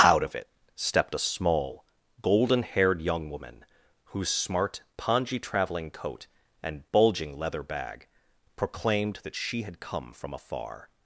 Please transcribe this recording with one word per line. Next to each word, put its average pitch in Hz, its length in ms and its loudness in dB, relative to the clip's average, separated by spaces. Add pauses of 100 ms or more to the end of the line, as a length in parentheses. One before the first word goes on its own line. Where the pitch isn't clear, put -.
Out 82 200 8
of - 100 -6
it - 160 -10 (260)
stepped - 380 2
a 73 60 -4
small, 76 680 -2 (380)
golden 117 400 4
haired 95 400 2
young 82 260 -2
woman 60 360 -12 (400)
whose 98 240 -4
smart - 520 -2 (160)
pongee 123 420 0
traveling 85 520 -2
coat - 340 -8 (380)
and 76 280 -8
bulging 90 460 4
leather 78 240 -4
bag 69 460 -8 (480)
proclaimed 104 680 -2
that - 140 -12
she - 260 -6
had 92 180 -10
come 67 320 -8
from 71 220 -10
afar. 57 560 -10 (160)